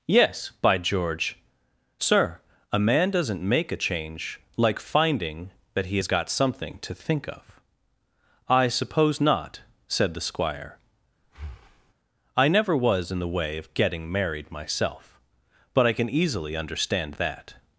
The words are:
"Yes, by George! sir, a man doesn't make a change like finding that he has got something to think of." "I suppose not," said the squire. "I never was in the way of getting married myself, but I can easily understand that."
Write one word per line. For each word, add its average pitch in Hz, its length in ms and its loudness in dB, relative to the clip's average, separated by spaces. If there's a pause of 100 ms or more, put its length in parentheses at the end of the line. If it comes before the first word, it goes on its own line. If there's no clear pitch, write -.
"Yes, 202 440 2 (120)
by 98 160 6
George! 87 580 -2 (600)
sir, 127 420 2 (300)
a 107 80 2
man 135 320 4
doesn't 110 360 0
make 139 240 2
a - 60 -2
change 80 640 -6 (160)
like 113 220 2
finding 98 720 0 (240)
that 98 100 2
he 98 140 0
has 95 100 0
got 87 240 0
something 127 520 -2
to - 120 -10
think - 340 -4
of." - 320 -14 (880)
"I 127 220 4
suppose 151 520 0
not," 110 400 0 (260)
said 92 260 0
the 82 80 -8
squire. - 580 -6 (1600)
"I 135 120 4
never 190 280 2
was 98 340 2
in 92 80 -2
the 87 160 -2
way 78 220 -2
of - 160 -12
getting 85 380 -2
married 82 400 -4
myself, - 680 -6 (540)
but 123 140 4
I 117 80 2
can 117 160 -2
easily 113 440 -2
understand 80 600 -4
that." 78 400 -6 (240)